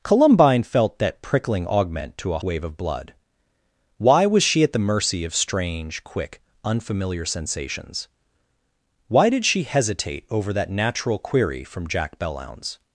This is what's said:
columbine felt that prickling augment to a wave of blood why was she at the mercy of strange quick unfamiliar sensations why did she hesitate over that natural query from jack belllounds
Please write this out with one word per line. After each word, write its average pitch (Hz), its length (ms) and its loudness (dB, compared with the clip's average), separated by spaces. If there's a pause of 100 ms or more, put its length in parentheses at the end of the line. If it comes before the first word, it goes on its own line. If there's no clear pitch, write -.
columbine 175 600 6
felt 110 360 0
that - 220 -2
prickling 107 460 -2
augment 82 500 -2
to 92 160 -4
a 80 80 -4
wave 82 220 -4
of 78 140 -10
blood 76 360 -8 (840)
why 139 280 6
was 208 180 4
she - 180 2
at 151 100 4
the 120 60 -2
mercy 101 460 0
of 82 100 -6
strange 82 720 -4
quick - 380 -8 (220)
unfamiliar 98 600 -2
sensations - 840 -8 (1000)
why 156 220 4
did 247 160 -2
she 190 160 0
hesitate 107 680 -4
over 104 220 -4
that 95 180 -4
natural 107 480 -4
query 73 460 -2
from 85 240 -10
jack 82 300 -6
belllounds 67 600 -10 (160)